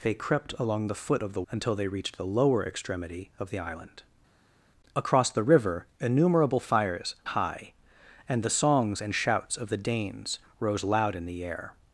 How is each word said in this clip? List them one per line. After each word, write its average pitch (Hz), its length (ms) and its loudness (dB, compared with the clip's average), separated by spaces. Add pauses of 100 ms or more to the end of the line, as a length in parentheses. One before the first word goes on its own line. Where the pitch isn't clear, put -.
They 110 140 0
crept - 420 -2
along 107 300 -2
the 101 80 -4
foot - 260 -2
of 98 120 -6
the 101 180 -2
until 113 240 -2
they 101 120 -2
reached 95 300 -6
the 92 80 -6
lower 113 400 4
extremity 90 760 -8
of 107 120 -6
the 101 80 -6
island. 85 440 -10 (920)
Across - 360 2
the 110 120 0
river 107 420 4 (140)
innumerable 139 600 4
fires 104 540 0 (120)
high, - 460 -4 (560)
and 117 160 0
the 110 60 0
songs 127 500 2
and 104 140 -4
shouts - 420 0
of 113 120 -8
the 113 80 -2
Danes 104 600 -4 (220)
rose 104 240 0
loud 104 320 2
in 85 100 -6
the 87 180 -8
air. 85 300 -8 (180)